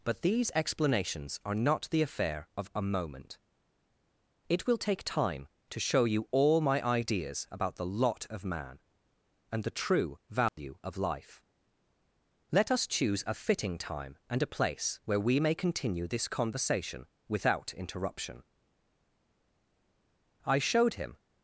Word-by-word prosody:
But 115 -2 -2
these 220 +7 +3
explanations 120 - +1
are 105 0 -1
not 140 +8 +2
the 160 -1 +4
affair 80 - -1
of 100 0 -5
a 105 - -2
moment, 90 -9 -4 1.1
it 175 +6 +1
will 240 -1 +5
take 205 -3 -2
time 85 - 0 0.2
to - - -7
show 130 - +4
you 110 -1 +1
all 145 +5 +6
my 140 -4 +2
ideas 120 -6 0
about - - -3
the 90 - -3
lot 110 +6 0
of 110 -4 -9
man 75 -8 -6 0.7
and 110 -1 -3
the - - -5
true - - +1
value 70 -3 -1
of - - -8
life; - - -4 1.1
let 205 - +4
us 255 - +3
choose 100 -2 +1
a 110 - 0
fitting 105 - 0
time 70 -3 -7
and - - 0
a - - -1
place - - 0
where 100 0 +1
we 120 +6 +4
may 155 +1 +4
continue 130 - -1
this 120 +4 -1
conversation 115 - -1 0.2
without - - +1
interruption." - - -6 2.0
I 135 +1 +4
showed 235 - +5
him - - -8
115 Hz, 145 wpm, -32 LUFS, -, 2.0 s, all